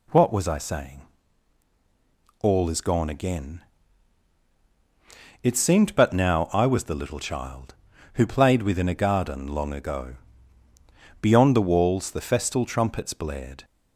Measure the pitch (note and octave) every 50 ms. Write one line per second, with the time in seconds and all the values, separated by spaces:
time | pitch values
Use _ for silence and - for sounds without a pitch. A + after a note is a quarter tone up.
0 | _ _ - E3 E3 - A2+ G2+ E2+ E2+ D#2 D2+ - - F2 D2 C#2 C2 C#2 C#2
1 | - _ _ _ _ _ _ _ _ _ _ _ _ _ _ _ _ _ _ _
2 | _ _ _ _ _ _ _ _ - G#2 G2 F#2 F2+ E2 E2 - - G2 F2 E2+
3 | D#2+ D#2 D2+ C#2 - F#2 F2+ E2 C2+ C#2 E2 F2 _ _ _ _ _ _ _ _
4 | _ _ _ _ _ _ _ _ _ _ _ _ _ _ _ _ _ _ _ _
5 | _ _ - - - - - _ - B2+ - - - - E3+ G#3 G#3+ G3+ - -
6 | B2+ - F2+ F#2 F#2 F2+ E2+ D#2+ D#2 - - G2+ A#2 C3+ B2+ G#2 - - E2 C#2
7 | D2 C#2+ D2+ C#2+ - - E2+ C#2 B1+ C2 C2 C2 C2 - - _ _ _ _ -
8 | - - - - A#2 G#2 - C3+ C3+ C3 B2+ A#2+ G2+ G2+ F#2 F2+ F2+ F2+ F2 -
9 | G#2+ G2+ G2+ F#2+ E2+ D2 C#2 C2+ C#2 C#2 D2 D2 D2 D2 C#2+ C#2+ C#2+ D#2 D2 C2+
10 | B1+ B1+ B1 - - - - - - _ _ _ _ _ _ _ _ - _ _
11 | - - - - - G#2+ A2 A#2 C3 C#3+ B2+ A2+ G2+ F2 F2 F2 F2 F2+ F#2 F#2+
12 | - - - F2 - - B2 A#2+ - - - C3 A#2 - - A#2+ A2+ G#2+ - -
13 | - - - _ E2 D2+ C#2+ C#2 C2 B1+ C2+ - - _ _ _ _ _ _